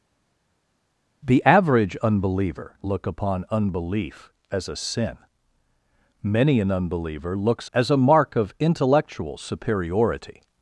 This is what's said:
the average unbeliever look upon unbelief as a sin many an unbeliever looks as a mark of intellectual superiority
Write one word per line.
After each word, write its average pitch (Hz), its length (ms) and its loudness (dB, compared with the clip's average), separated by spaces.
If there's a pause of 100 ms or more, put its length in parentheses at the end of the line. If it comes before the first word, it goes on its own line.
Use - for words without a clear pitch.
(1300)
the 127 200 4
average 135 560 4
unbeliever 98 840 0
look 98 240 -4
upon 95 420 -4
unbelief 92 800 -4 (220)
as 95 160 -4
a - 80 -10
sin - 420 -6 (1040)
many 117 380 2
an 95 100 0
unbeliever 85 680 -4
looks 107 360 -2
as 123 200 0
a 143 40 4
mark 135 400 4
of 107 220 -2
intellectual 143 800 0
superiority 95 1040 -4 (200)